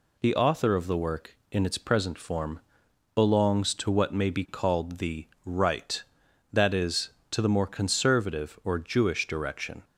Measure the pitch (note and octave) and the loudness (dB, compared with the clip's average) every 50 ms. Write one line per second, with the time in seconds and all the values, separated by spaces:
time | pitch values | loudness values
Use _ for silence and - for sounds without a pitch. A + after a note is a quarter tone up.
0 | _ _ _ _ - A#2+ - - A#2+ C#3+ D#3+ - - A2+ G2+ F2+ E2+ F#2 F2+ E2+ | _ _ _ _ 0 0 2 4 2 2 2 2 2 2 2 2 0 0 -2 0
1 | E2+ E2 D#2+ D#2+ _ - _ _ _ _ - G#2 F#2+ F2+ - - _ - A#2 A2 | 0 -2 -4 -6 _ -16 _ _ _ _ 0 0 0 0 -2 -6 _ 0 0 0
2 | F#2 F#2 - - - - F2 D#2+ D#2 D#2 D#2 - _ _ _ _ _ _ _ _ | 2 -2 -8 -8 -8 -6 -4 -4 -2 -4 -6 -10 _ _ _ _ _ _ _ _
3 | _ _ _ A2 A2 G#2 G#2+ G#2 G#2 G2+ G2+ G2+ G2 - - - - G#2+ G2 G2+ | _ _ _ 2 4 4 6 4 4 4 2 2 0 -2 -4 -4 -2 0 2 2
4 | G2 - E2+ G2 G2 G2 F2+ G2 F2+ _ - - - F#2+ F2 E2+ D#2+ E2+ F2 F2 | 2 2 0 0 0 0 0 -2 -6 _ -6 -2 0 0 2 0 -2 -6 -8 -6
5 | F#2+ E2+ D#2+ D#2 D2+ _ _ _ _ F#2 F2 F2+ F#2+ F2 D#2 - - - - - | -6 -6 -6 -8 -10 _ _ _ _ -6 -2 0 2 2 0 -2 -6 -8 -10 -10
6 | - _ _ _ _ _ _ _ _ _ - G#2+ G2+ G2+ G2 F#2+ F2+ E2+ E2+ - | -10 _ _ _ _ _ _ _ _ _ 2 4 4 4 4 0 0 0 -2 -4
7 | - - _ _ _ _ - - A2 G#2+ G#2 G2+ G2 F2+ - - G2+ F#2 - - | -6 -8 _ _ _ _ -4 0 2 2 2 2 0 -2 -2 -4 -2 -2 -2 0
8 | - C3+ C3 A#2+ G#2 F#2+ D#2 D2+ D2+ D#2 - - _ G2 F2+ E2+ E2 - - B2 | 2 2 2 2 0 -2 -6 -6 -6 -8 -12 -8 _ -2 -2 -2 -4 0 2 2
9 | A2+ F#2 D#2 - - - - D#2 D2+ C#2 C#2+ - - - E2 E2 - _ _ | 2 2 0 -2 -4 -4 -4 -6 -6 -6 -8 -8 -12 -12 -12 -16 -18 _ _